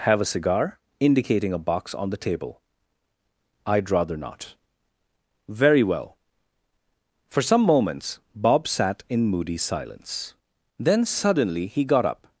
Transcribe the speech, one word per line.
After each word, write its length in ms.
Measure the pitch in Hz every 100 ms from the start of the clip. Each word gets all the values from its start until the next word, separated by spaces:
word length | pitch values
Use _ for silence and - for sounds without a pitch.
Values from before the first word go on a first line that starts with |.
"Have 180 | - 107
a 60 |
cigar?" 540 | 104 92 90 95 165 - _ _
Indicating 540 | 143 135 123 107 98
a 60 | 87
box 340 | 82 87 -
on 160 | - 98
the 80 | 98
table. 420 | - 85 64 - _ _ _ _ _ _ _ _ _ _
"I'd 260 | - 104 95
rather 260 | 92 82 78
not." 380 | 65 - - - _ _ _ _ _ _ _ _ -
"Very 360 | 107 143 151
well!" 340 | 101 80 58 _ _ _ _ _ _ _ _ _ _ _ _
For 120 | -
some 200 | 131 233
moments 580 | 208 147 95 69 - - _
Bob 320 | 107 113 127 -
sat 360 | - 95 101 -
in 180 | 120 113
moody 300 | 90 82 85
silence. 760 | - 80 60 52 - - - _ _ _ _ -
Then 260 | 127 214
suddenly 600 | 233 - 202 170 107 85 95
he 160 | -
got 220 | 135 139
up. 220 | 92 - _ _